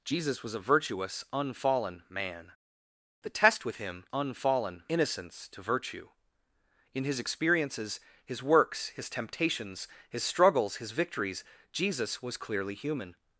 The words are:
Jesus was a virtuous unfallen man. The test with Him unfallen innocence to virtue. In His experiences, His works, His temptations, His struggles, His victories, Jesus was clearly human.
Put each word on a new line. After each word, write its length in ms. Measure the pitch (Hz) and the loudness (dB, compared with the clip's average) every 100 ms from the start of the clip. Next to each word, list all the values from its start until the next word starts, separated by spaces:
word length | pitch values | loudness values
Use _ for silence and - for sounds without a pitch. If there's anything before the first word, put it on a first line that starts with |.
Jesus 400 | - 170 151 123 | -2 -2 0 -4
was 100 | 117 | -6
a 60 | 107 | -6
virtuous 640 | 98 151 151 95 95 - - | 4 4 4 -4 -4 -8 -6
unfallen 720 | 139 139 120 135 131 101 87 _ | -4 -4 0 2 2 0 -8 _
man. 440 | 95 95 85 85 - _ _ _ _ _ _ | -6 -4 -6 -14 -20 _ _ _ _ _ _
The 80 | - | -10
test 360 | - 214 - | 6 6 6
with 100 | 120 | -6
Him 300 | - 101 90 - | -6 -6 -8 -6
unfallen 720 | 135 139 120 135 131 110 110 - | -4 -4 0 2 2 0 -8 -4
innocence 600 | 165 147 - 87 - - | 0 0 -2 -10 -14 -16
to 120 | - | -8
virtue. 460 | 95 127 - 87 90 _ _ _ _ _ _ _ _ | -2 0 -2 -12 -14 _ _ _ _ _ _ _ _
In 100 | 135 | -6
His 160 | 135 131 | -2 -2
experiences, 800 | 117 - 165 170 139 - 107 - - _ | -4 0 2 4 2 -4 -8 -8 -14 _
His 180 | - 117 | -10 -6
works, 460 | 131 160 - - - | 6 6 6 -2 -10
His 180 | - 117 | -10 -8
temptations, 760 | - 110 - 165 - 101 92 - - - | -6 -8 -2 -2 -2 -6 -10 -14 -16 -10
His 140 | 120 | -6
struggles, 520 | - - 185 143 104 - | -4 6 6 6 0 -4
His 160 | 110 | -4
victories, 520 | 113 170 - 98 92 - - _ | -2 -2 -2 -4 -4 -14 -20 _
Jesus 500 | - 143 143 110 - | -2 -2 0 -4 -4
was 160 | 123 - | -6 -8
clearly 360 | - 101 98 | -4 -2 -2
human. 420 | 101 143 151 92 - _ | -4 -4 -4 -6 -14 _